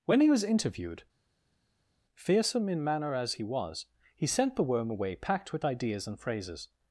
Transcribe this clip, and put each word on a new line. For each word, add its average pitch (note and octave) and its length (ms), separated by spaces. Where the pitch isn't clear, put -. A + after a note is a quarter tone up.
When A#3 160
he D4+ 100
was A#3+ 120
interviewed, G2+ 600
fearsome A3 540
in E3 140
manner D3+ 300
as B2 220
he A#2 80
was, G#2 420
he - 100
sent C4 320
the G#3+ 60
worm A#2+ 260
away G2 260
packed - 380
with D3+ 120
ideas A#2+ 420
and G#2 120
phrases. F#2 500